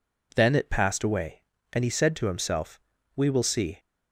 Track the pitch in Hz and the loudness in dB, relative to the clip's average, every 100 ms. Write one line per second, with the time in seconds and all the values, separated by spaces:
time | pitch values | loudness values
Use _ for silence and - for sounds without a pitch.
0 | _ _ _ - 117 143 - - 98 - | _ _ _ 2 4 4 0 0 0 0
1 | 110 101 80 - _ _ _ 117 123 - | -2 -2 -4 -12 _ _ _ -2 -2 0
2 | 156 156 107 87 - 82 87 - _ _ | 0 0 -4 -4 -4 -4 -4 -14 _ _
3 | _ - 143 131 117 - 90 92 _ _ | _ -2 0 2 0 -2 -4 -6 _ _
4 | _ | _